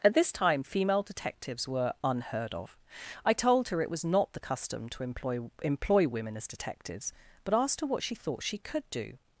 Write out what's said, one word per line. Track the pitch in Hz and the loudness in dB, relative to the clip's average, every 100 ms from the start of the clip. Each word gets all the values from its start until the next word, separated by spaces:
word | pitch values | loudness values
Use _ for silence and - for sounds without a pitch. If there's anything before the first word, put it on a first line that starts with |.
At | 208 | 8
this | 262 339 | 6 2
time | - 180 143 | 2 2 2
female | 131 196 190 196 | 0 0 4 2
detectives | 202 - - - - 120 - | 0 -6 -6 -6 -10 -6 -2
were | 131 123 - | 0 0 0
unheard | 135 123 - 113 113 | 0 0 -2 -4 -4
of. | 85 92 - _ - - - | -6 -8 -16 _ -16 -14 -2
I | - | 0
told | 226 247 254 240 | 4 4 4 4
her | 170 | -2
it | 156 | -2
was | 165 | -2
not | 165 190 - | 2 2 2
the | - | -6
custom | - 131 - 117 113 | -6 -6 -4 -8 -8
to | - | -8
employ | 127 120 131 123 117 - | -8 -4 -4 -4 -6 -4
employ | 147 143 - 202 156 | -2 -2 4 4 4
women | 113 110 | 0 -4
as | 110 - | -8 -10
detectives, | - - - - 90 - - - - | -8 -8 -8 -8 -8 -8 -12 -20 -10
but | - | 0
asked | 220 277 - | 2 2 -2
her | 285 | -2
what | 262 | -2
she | - | -4
thought | 233 - 120 | -4 -6 -4
she | - 208 | -6 -6
could | - 311 - | -6 -6 -4
do. | 120 107 120 _ _ | -8 -6 -12 _ _